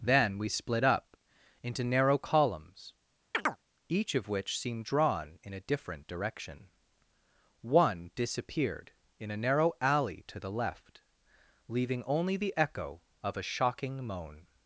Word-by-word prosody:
Then 120 Hz, -5 st, +5 dB
we 105 Hz, 0 st, -2 dB
split 115 Hz, +1 st, -1 dB
up -, -, +3 dB, 0.5 s
into 120 Hz, +1 st, -4 dB
narrow 130 Hz, +3 st, +5 dB
columns, 130 Hz, -, +1 dB, 0.9 s
each 185 Hz, -1 st, 0 dB
of 110 Hz, -7 st, -1 dB
which 100 Hz, -2 st, -1 dB
seemed 115 Hz, -3 st, -5 dB
drawn 95 Hz, -, +1 dB
in 100 Hz, -, -11 dB
a 95 Hz, -, -8 dB
different 90 Hz, -, -4 dB
direction. -, -, -7 dB, 0.9 s
One 115 Hz, -, +4 dB
disappeared 120 Hz, -1 st, -2 dB, 0.3 s
in 105 Hz, -, -8 dB
a 105 Hz, -, -4 dB
narrow 135 Hz, +9 st, +4 dB
alley 135 Hz, -4 st, +2 dB
to -, -, -11 dB
the -, -, -7 dB
left, -, -, -5 dB, 0.7 s
leaving 125 Hz, +1 st, -1 dB
only 170 Hz, +8 st, +1 dB
the 195 Hz, 0 st, -2 dB
echo 155 Hz, -, -1 dB, 0.2 s
of -, -, -4 dB
a -, -, -3 dB
shocking 130 Hz, +1 st, -1 dB
moan. 85 Hz, -6 st, -9 dB
125 Hz, 135 wpm, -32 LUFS, 100-140 Hz, 0.9 s, Then